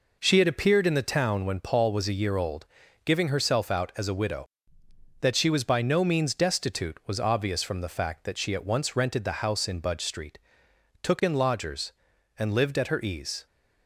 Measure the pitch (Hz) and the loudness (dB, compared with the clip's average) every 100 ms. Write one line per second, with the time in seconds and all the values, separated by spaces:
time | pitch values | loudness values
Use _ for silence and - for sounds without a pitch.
0 | _ _ - 190 175 - 202 202 175 147 | _ _ 4 6 4 2 4 4 4 2
1 | - 151 120 101 95 95 - 123 113 104 | 0 0 2 0 0 -4 0 2 2 0
2 | 98 98 104 98 85 76 - - - _ | -2 0 0 0 -2 -4 -14 -20 -20 _
3 | - 160 165 139 - 120 - 92 90 - | 0 0 2 0 2 0 2 -2 -2 -4
4 | 101 95 104 71 67 _ _ - - - | -4 -2 -2 -4 -10 _ _ -20 -20 -20
5 | - - 131 - 160 156 120 123 120 156 | -20 0 0 2 2 0 2 2 2 2
6 | 185 165 151 - 175 - 131 - 85 - | 2 2 0 0 0 0 -4 -4 -6 -8
7 | - 101 107 113 101 85 - 95 87 - | -6 -2 0 0 0 -4 -4 -4 -4 -4
8 | 85 80 - 92 - 95 87 120 151 123 | -4 -4 -8 -6 -4 -4 -2 -2 0 0
9 | 127 123 98 87 110 107 - 90 87 85 | 0 0 -4 -2 -2 -2 -2 -2 -4 -2
10 | - - 76 - _ _ _ _ _ _ | -6 -8 -14 -16 _ _ _ _ _ _
11 | - 175 185 143 131 117 80 71 - _ | -2 2 2 2 2 0 -4 -8 -10 _
12 | _ _ _ - 107 107 143 139 127 156 | _ _ _ -6 0 2 2 0 -2 -2
13 | 107 82 67 - - _ _ _ | -2 -6 -8 -10 -12 _ _ _